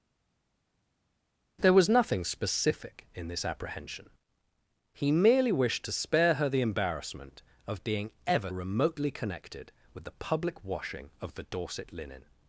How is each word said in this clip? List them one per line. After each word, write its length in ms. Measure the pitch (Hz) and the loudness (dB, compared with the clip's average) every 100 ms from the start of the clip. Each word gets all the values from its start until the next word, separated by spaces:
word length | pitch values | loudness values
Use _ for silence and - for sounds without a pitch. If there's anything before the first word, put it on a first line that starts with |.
| _ _ _ _ _ _ _ _ _ _ _ _ _ _ _ - | _ _ _ _ _ _ _ _ _ _ _ _ _ _ _ 2
There 120 | 190 | 6
was 160 | 185 175 | 8 8
nothing 340 | 240 233 98 | 4 4 0
specific 840 | 85 - 107 - - - - - - | -2 -4 -4 0 0 -2 -12 -16 -16
in 140 | - 85 | -10 -8
this 160 | 87 | -4
apprehension; 640 | 92 80 82 - 71 - - _ _ _ _ _ _ _ _ | -4 -4 -8 -10 -10 -14 -16 _ _ _ _ _ _ _ _
he 180 | - 143 | -4 2
merely 400 | 156 208 262 254 | 6 6 6 4
wished 320 | 156 120 - | 2 2 0
to 80 | - | -6
spare 440 | - - 156 170 143 | -8 0 4 4 2
her 120 | 143 | 0
the 140 | 131 | 2
embarrassment 800 | 117 101 92 78 - - 69 - _ _ - | 0 0 -2 -2 -8 -12 -14 -18 _ _ -8
of 160 | 104 | -6
being 280 | - 107 104 _ - | -4 -4 -4 _ -2
ever 240 | 123 95 | -2 -2
remotely 640 | 92 92 104 156 143 143 | -6 -4 0 0 0 -6
connected 600 | - 110 85 - - - _ _ | -4 -6 -6 -10 -14 -16 _ _
with 120 | 92 85 | -16 -16
the 60 | |
public 520 | _ - 160 170 - | _ -4 -2 -2 -6
washing 480 | 95 85 - 69 71 _ | -8 -6 -6 -12 -14 _
of 140 | - - | -12 -10
the 80 | |
Dorset 500 | 78 92 87 - - | -8 -8 -6 -10 -10
linen. 320 | 85 71 65 60 _ | -12 -12 -14 -20 _